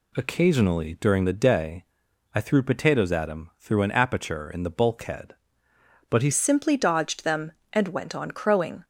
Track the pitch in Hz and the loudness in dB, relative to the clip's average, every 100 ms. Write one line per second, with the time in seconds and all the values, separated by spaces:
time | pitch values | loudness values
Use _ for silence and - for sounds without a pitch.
0 | _ - - - 180 139 98 85 78 85 | _ -8 -6 2 2 4 4 2 -2 0
1 | 110 98 92 98 127 98 80 87 _ _ | 2 4 2 2 2 2 -2 -10 _ _
2 | _ _ _ 107 - 143 127 127 156 135 | _ _ _ -6 0 0 2 0 2 2
3 | 90 85 78 78 80 _ - 107 101 - | 2 0 -4 -8 -14 _ -2 0 2 2
4 | 127 95 - 80 76 85 87 82 117 110 | 0 -2 -6 -10 -8 -6 -6 0 0 0
5 | - 73 - - _ _ _ _ _ _ | -10 -12 -14 -20 _ _ _ _ _ _
6 | _ 117 143 - - 285 320 277 190 165 | _ 0 2 0 0 0 2 0 0 0
7 | 156 - 160 156 160 _ _ 214 185 180 | -4 -6 -4 -4 -6 _ _ -2 -2 -6
8 | - 151 151 - 214 202 165 196 | -8 -10 -10 -4 0 2 0 -8